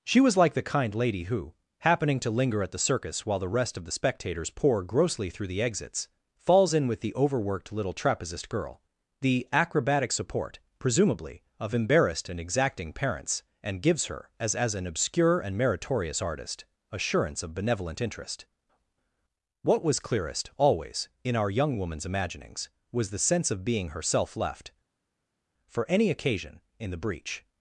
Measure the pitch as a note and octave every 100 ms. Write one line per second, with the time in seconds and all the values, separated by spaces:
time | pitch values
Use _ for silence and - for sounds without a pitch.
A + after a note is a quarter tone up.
0 | - A#3+ C4+ F#3 E3 - - D3 A#2+ G#2+
1 | B2 G2 E2+ A2+ E2+ _ _ _ D#3+ E3+
2 | D3 C3+ B2 A2 C3 G#2+ F#2 - - C3
3 | E2+ - G#2+ G2 F#2 A#2 B2 - E2 -
4 | C3+ - - E2 D#2 - C#3+ G#2+ F2+ A#2
5 | F3 - F#2+ - G2 F#2 A#2+ G2+ C#2+ -
6 | - _ _ _ - F#3 F#3 D#3 C3 A2
7 | A2 - C#3+ C3 G2+ F#2+ - G#2 F#2+ E2+
8 | C#3 A#2 E2 E2+ - A2 C#2+ B1+ _ _
9 | _ _ C3 B2+ - C#3+ E3+ D#3 B2+ C#3+
10 | B2 - G2+ A#2+ C#2+ - _ _ C3 A#2+
11 | G3+ F#2+ D2+ B1 _ _ G#2+ A#2+ A2 D#3
12 | A2 D#2+ - F2 F2 A#2+ C3+ - E2 -
13 | C3+ D#2 - - _ _ G#2 F#2+ C#3+ E3
14 | - D2 - _ A2 G#2+ A#2+ G2+ F2+ E2+
15 | - E3+ E3 F3 G2 G2 B2+ F2+ - B2+
16 | E2 - F2+ D2+ A#1+ - - _ _ G2+
17 | - F#3+ F#2 - E2+ E2+ G#2 A2 F2 D#2+
18 | A#2 - - - - _ _ _ _ _
19 | _ _ _ _ _ _ D3 A3 D#3+ C3+
20 | - A2+ D#2 - - - C#3+ F#2 C2 -
21 | - _ B2+ A#2 G2+ G2+ D3+ A2+ F2+ D#2
22 | E2+ G2 F2+ D2+ A#1+ - - _ _ A#2+
23 | G2+ G2+ - F3 - G2+ F#2+ A2+ F2 D#2
24 | - B2 F2+ - F2 C2+ - _ _ _
25 | _ _ _ _ _ _ _ - A#2 F#3
26 | A3 C3+ C#3+ G2 D2+ E2 _ _ G#2 F2
27 | A2 D#2+ - - _ _